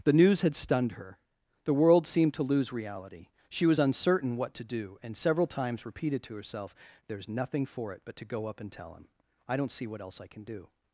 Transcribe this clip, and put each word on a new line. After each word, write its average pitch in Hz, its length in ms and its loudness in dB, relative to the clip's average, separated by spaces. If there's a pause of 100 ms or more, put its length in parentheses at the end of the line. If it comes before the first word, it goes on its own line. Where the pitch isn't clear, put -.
The 143 100 6
news 180 280 8
had 160 140 2
stunned 123 380 -2
her; 95 260 -16 (460)
the 151 80 0
world 165 340 6
seemed 160 260 2
to 156 100 -4
lose 135 300 0
reality; 98 540 -10 (220)
she - 180 0
was 156 140 6
uncertain 139 580 2
what 127 180 -4
to 120 100 -12
do, 107 380 -8
and 113 140 -10
several 165 300 2
times 123 400 -4
repeated 135 380 -4
to 113 100 -14
herself, 101 400 -10 (320)
"There's 101 220 -10
nothing 127 360 -4
for 110 280 -10
it - 120 -16
but 117 120 -16
to 117 80 -14
go 110 220 -8
up 107 120 -10
and 104 140 -12
tell 85 220 -16
him. 82 120 -20 (400)
I 127 100 -2
don't 139 140 -4
see - 160 -8
what 107 140 -10
else 92 200 -12
I 98 60 -16
can 107 160 -18
do." 101 260 -12 (240)